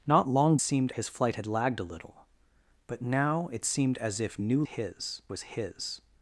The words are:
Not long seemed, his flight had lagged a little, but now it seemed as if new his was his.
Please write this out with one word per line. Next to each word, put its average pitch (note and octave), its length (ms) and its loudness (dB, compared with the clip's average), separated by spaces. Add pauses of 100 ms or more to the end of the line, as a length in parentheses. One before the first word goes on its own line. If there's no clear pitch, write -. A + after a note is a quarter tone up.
Not D#3 200 6
long C#3+ 320 6
seemed, C3 340 2
his - 180 -6
flight A#2+ 260 0
had G#2 120 -6
lagged A2+ 320 0
a F#2+ 60 -4
little, - 420 -14 (600)
but A#2+ 160 -8
now D3 500 0
it A2+ 120 -6
seemed C3 340 0
as A2 220 -4
if G#2+ 180 -4
new A#2+ 240 2
his - 680 -8
was G2 120 -8
his. - 600 -8 (200)